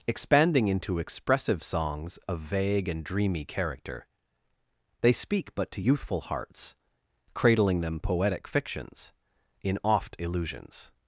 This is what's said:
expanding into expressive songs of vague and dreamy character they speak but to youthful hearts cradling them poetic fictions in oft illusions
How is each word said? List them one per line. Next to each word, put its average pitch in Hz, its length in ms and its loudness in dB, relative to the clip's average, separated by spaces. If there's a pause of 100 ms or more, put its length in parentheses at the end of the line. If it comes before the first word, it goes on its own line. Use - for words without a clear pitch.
expanding 143 600 4
into 95 300 0
expressive 98 640 0
songs 78 560 -2 (100)
of 87 120 -4
vague 98 480 -2
and 80 160 -4
dreamy 92 420 0
character 67 640 -6 (920)
they 123 100 6
speak - 420 -2
but - 180 -4
to 104 100 -8
youthful 101 440 0
hearts - 520 -8 (600)
cradling 104 460 4
them 82 180 -4
poetic 92 480 0
fictions - 680 -6 (500)
in 98 200 -2
oft 107 360 0
illusions 85 760 -6 (160)